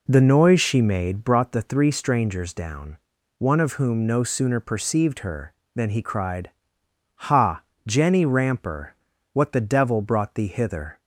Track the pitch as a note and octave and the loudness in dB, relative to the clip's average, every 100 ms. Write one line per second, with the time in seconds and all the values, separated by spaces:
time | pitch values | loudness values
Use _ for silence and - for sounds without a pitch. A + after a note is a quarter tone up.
0 | - C3 C3 C#3+ F3 F3+ - C3 A2 F#2 | 4 4 6 6 6 4 2 2 2 0
1 | F2+ G2+ B2 A#2+ B2+ A#2+ - C3+ D3 C#3 | -2 -4 0 0 0 -6 -4 0 0 0
2 | - A#2+ A2 F#2+ F2 - E2 C#2+ D2 D2+ | -2 0 0 -4 -8 -8 -10 -12 -14 -18
3 | _ _ _ _ B2+ D3+ D#3 - C3 A2+ | _ _ _ _ 0 2 0 0 -2 0
4 | A2 A#2 A#2+ - C3 A#2+ - G#2+ - D#3+ | 0 0 -2 -2 -2 -2 -4 -6 -2 0
5 | D#3+ - F#2+ D2+ D2 _ _ A#2+ A2+ A2 | 0 -2 -8 -8 -12 _ _ -6 -4 -4
6 | - A2 F#2 F2+ F2+ _ _ _ _ _ | -4 -4 -4 -6 -10 _ _ _ _ _
7 | _ _ - C#3+ G#2+ E2 _ _ - A#2+ | _ _ 2 4 4 0 _ _ -2 0
8 | E3 F#3 D#3 B2+ C3 B2+ F2+ D#2 D2+ _ | 2 2 2 2 0 -2 -6 -8 -12 _
9 | _ _ _ C#3 D3 C3 G#2+ C3+ B2+ A2+ | _ _ _ -2 0 0 0 0 2 0
10 | G#2 A2 G#2 - G#2 - A#2 E2+ D2+ - | 0 -2 -2 -4 -6 -2 -4 -4 -10 -14